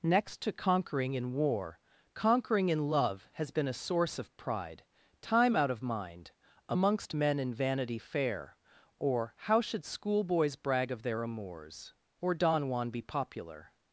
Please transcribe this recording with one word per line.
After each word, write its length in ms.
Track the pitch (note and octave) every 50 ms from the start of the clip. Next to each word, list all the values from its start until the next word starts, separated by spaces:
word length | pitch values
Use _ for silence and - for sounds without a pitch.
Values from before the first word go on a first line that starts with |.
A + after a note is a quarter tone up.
| -
Next 380 | E3 F3 G3+ - - - -
to 100 | - A3+
conquering 600 | - - - F#3+ F3+ F#3 F#3 - - C3+ B2+ C3 C3+
in 200 | B2+ B2 B2 B2+
war, 460 | C#3 D3+ C#3+ B2 G#2 F#2 E2 E2 _ _ _ _ _ _ _ _
conquering 540 | - - A3 A#3 B3+ A#3+ - A#3 G3+ F#3+ F3+
in 200 | D#3+ D#3 D3 C#3+
love 380 | D#3 D3 B2+ G#2+ G2 G2 - - _
has 180 | - D#3+ C#3
been 160 | - D#3 D3
a 60 | C3+ A#2+
source 440 | - - - F3+ E3+ E3+ D#3+ -
of 180 | - A#2 - _
pride, 480 | - - C3+ A2+ G2+ F2 E2 E2 - - _ _ _ _ _ _ _
time 340 | - - A3+ A#3 A#3+ B3 A3+
out 140 | E3+ D3 C3
of 140 | B2 A2 B2+
mind, 480 | B2 A#2 G#2+ F#2+ F2 E2+ F2 F2 - _ _ _ _ _ _ _
amongst 480 | - - F#3 F#3 G3+ G#3+ G3+ - - -
men 240 | D3+ D3 D3 C#3+
in 160 | C#3+ C3+ B2+ A#2
Vanity 460 | A2+ C3 C3+ C3+ C3+ B2+ A#2+ A#2 A2
Fair, 580 | - - - D3 C3+ B2 G#2 E2 C#2+ C#2 - _ _ _ - - _ _ _
or 360 | _ C#3+ C#3 B2+ A#2+ A2+ A#2 _
how 240 | - - - A3 A#3
should 220 | A3+ - - F#3+ -
schoolboys 720 | - - - - G#3 G#3 G#3 G#3 F3 F3+ E3+ D#3 D3 C3+
brag 380 | _ - C#3 C3 B2+ B2+ B2 B2+
of 100 | A2 A2
their 200 | B2 A2+ A2+ A#2
amours, 680 | A#2 A#2 A2 G2+ F#2 F2 D#2+ D2+ D#2 - - - - _ _ _ _ _ _
or 120 | - F3+ F3
Don 360 | D#3 F3 D#3+ E3 D3+ C#3+ C3+
Juan 220 | B2+ A#2+ A#2+ A#2+
be 100 | A2+ A#2+
popular? 720 | A2+ - - C#3+ C3 _ - A#2 F2 E2 D#2 D2+ D#2+ - _ _ _ _